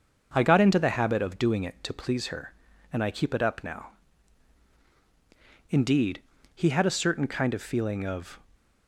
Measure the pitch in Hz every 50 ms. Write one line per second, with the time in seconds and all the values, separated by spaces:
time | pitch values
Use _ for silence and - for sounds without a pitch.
0 | _ _ _ _ _ _ - 135 127 160 165 190 208 202 185 175 160 131 - 120
1 | 117 113 113 107 101 92 92 - 120 117 113 101 92 92 - - - - - -
2 | - - 127 123 - - - - - - _ _ _ _ _ _ - _ - 117
3 | 110 104 - - 147 - - 113 117 113 - - - 87 80 - - - _ _
4 | _ _ _ _ _ _ _ _ _ _ _ _ _ _ _ _ _ _ _ _
5 | _ _ _ _ _ _ _ _ _ - - _ _ _ - 143 120 127 135 147
6 | 120 95 92 - _ _ _ _ - _ _ - - 165 131 165 185 190 - -
7 | - 170 165 - 143 127 - - 135 123 110 101 - - - 120 110 107 104 98
8 | 98 95 92 90 87 - - - - _ _ _ _ _ _ _ _